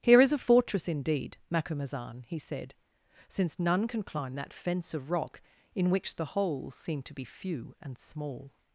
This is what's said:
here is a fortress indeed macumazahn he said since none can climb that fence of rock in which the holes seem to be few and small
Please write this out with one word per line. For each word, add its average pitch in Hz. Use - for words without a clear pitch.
here 240
is 262
a 294
fortress 240
indeed 151
macumazahn 135
he 170
said 135
since -
none 180
can 226
climb 135
that 139
fence 175
of 139
rock 165
in 180
which 190
the 160
holes 151
seem 151
to -
be 135
few 156
and 131
small 139